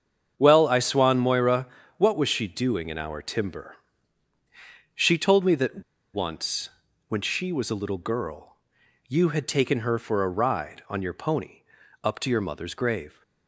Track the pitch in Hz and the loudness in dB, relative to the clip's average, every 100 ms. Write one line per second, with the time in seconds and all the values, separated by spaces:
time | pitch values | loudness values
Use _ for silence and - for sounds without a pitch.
0 | _ _ _ _ 143 156 151 127 - 139 | _ _ _ _ 8 8 6 2 2 4
1 | 131 127 123 127 123 127 127 - - _ | 4 4 2 2 2 0 -2 -18 -20 _
2 | 202 190 139 - 104 - 127 98 80 78 | 0 2 -2 -2 -6 -2 -2 -2 -4 -8
3 | 78 76 - - 98 80 - - _ _ | -8 -8 -6 -4 -4 -8 -16 -20 _ _
4 | _ _ _ _ _ - - - _ - | _ _ _ _ _ -20 -20 -20 _ -4
5 | - 165 - 196 185 151 175 190 - _ | 0 2 4 4 4 0 0 -4 -20 _
6 | _ 101 87 80 - - - _ _ _ | _ -6 -6 -6 -6 -6 -8 _ _ _
7 | _ 110 - - 185 160 117 107 101 98 | _ -4 -4 -4 -4 -2 -2 -4 -4 -4
8 | 90 117 87 76 - _ _ _ _ _ | -4 -4 -4 -10 -18 _ _ _ _ _
9 | _ 143 180 151 139 143 127 131 113 117 | _ 0 2 0 -2 0 0 0 0 -4
10 | - 104 95 90 127 95 76 - - 98 | 0 0 0 0 0 -2 -6 -14 -8 -6
11 | 92 - - 156 - - _ _ - _ | -6 -4 -2 -2 -4 -16 _ _ -20 _
12 | 107 - 135 117 92 73 87 - 123 107 | -6 -4 -2 0 0 -6 -8 -4 -2 -2
13 | 73 - _ _ | -8 -18 _ _